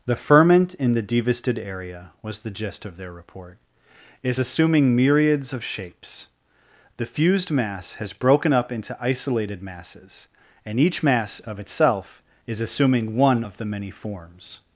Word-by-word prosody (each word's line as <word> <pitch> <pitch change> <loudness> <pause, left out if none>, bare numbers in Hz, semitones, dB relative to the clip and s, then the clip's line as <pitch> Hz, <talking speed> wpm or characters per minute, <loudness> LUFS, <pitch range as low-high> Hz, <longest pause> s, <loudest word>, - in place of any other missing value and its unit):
"The 120 - +1
ferment 175 +7 +6
in 125 -6 0
the 115 - 0
devasted 120 +2 -1
area," 90 -3 -11
was 110 0 -8
the 110 - -9
gist 105 +1 -8
of 95 -5 -13
their 95 -2 -12
report, 90 +1 -18 0.6
"is 125 0 -1
assuming 145 -1 +3
myriads 145 +1 +3
of 125 -3 -7
shapes! 90 -4 -10 0.7
The 120 - -4
fused 180 +6 0
mass 100 - -3
has 105 -3 -9
broken 140 +3 +3
up 125 0 0
into 110 -3 -7
isolated 120 -6 -3
masses, 90 -2 -13 0.4
and 110 +4 -5
each 170 +2 +2
mass 120 -8 +1
of 105 -3 -12
itself 100 - 0 0.3
is 115 -1 -5
assuming 115 -2 +1
one 130 -3 +3
of 105 -5 -10
the 115 - -8
many 100 -2 -7
forms!" 90 -4 -13
115 Hz, 155 wpm, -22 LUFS, 100-135 Hz, 0.7 s, ferment